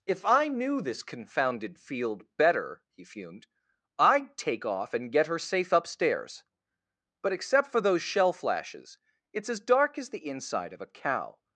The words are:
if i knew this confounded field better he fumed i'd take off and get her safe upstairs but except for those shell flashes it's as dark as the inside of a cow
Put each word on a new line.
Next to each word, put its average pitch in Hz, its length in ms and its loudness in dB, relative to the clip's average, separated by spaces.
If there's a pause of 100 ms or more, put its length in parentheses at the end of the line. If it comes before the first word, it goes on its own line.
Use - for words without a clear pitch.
if 190 200 -2
i 269 220 4
knew 269 340 -2
this 127 220 -6
confounded 117 760 -4
field 117 440 -6 (140)
better 113 520 2
he - 140 -20
fumed 92 440 -14 (520)
i'd 247 360 4
take 120 300 -4
off 101 280 -2
and 120 180 -4
get 147 160 4
her 165 120 -4
safe 180 320 -2
upstairs 165 720 0 (800)
but 196 120 0
except 269 340 2
for 233 140 0
those 185 200 2
shell 185 320 2
flashes 80 640 -4 (360)
it's 208 160 -6
as 226 100 -4
dark 269 380 2
as 262 120 -10
the - 180 -10
inside 123 460 -6
of - 80 -16
a 95 60 -10
cow 101 520 -6 (160)